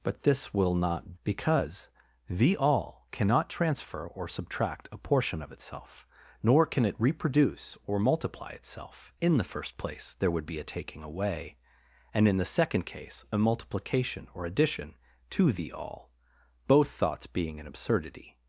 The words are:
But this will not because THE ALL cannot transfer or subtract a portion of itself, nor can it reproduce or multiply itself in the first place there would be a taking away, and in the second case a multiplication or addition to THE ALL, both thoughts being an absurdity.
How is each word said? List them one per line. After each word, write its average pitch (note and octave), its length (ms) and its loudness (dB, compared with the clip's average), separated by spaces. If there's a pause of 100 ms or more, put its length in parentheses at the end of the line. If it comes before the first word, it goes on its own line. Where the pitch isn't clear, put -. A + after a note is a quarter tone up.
But - 200 -4
this - 300 2
will F#2 220 4
not F2 480 0
because F2+ 640 -2 (400)
THE A2+ 280 4
ALL C3+ 540 0
cannot A#2+ 400 2
transfer C#3 560 -4
or F2 220 -8
subtract - 640 -4
a - 60 -12
portion B2+ 440 0
of - 120 -12
itself, - 540 -14 (360)
nor C#3+ 240 6
can B2+ 180 0
it G2 140 0
reproduce C3 760 2 (100)
or G2+ 120 -2
multiply - 520 0
itself - 720 -14
in E3 160 4
the G#2+ 60 2
first - 340 -8
place - 420 -8
there F2+ 120 2
would D#2+ 140 -2
be D#2+ 140 -6
a D2 40 -8
taking - 400 -10
away, E2 540 -6 (560)
and G#2+ 140 6
in F#2+ 100 4
the F#2 80 2
second - 400 0
case - 460 -14
a G#2+ 60 -2
multiplication A2+ 960 -2
or F2 120 -8
addition G2+ 500 -2 (360)
to F3 200 4
THE F2 200 -4
ALL, - 400 -12 (540)
both C#3 240 6
thoughts - 380 -2
being D#2+ 320 -4
an D2+ 80 -12
absurdity. - 680 -4 (140)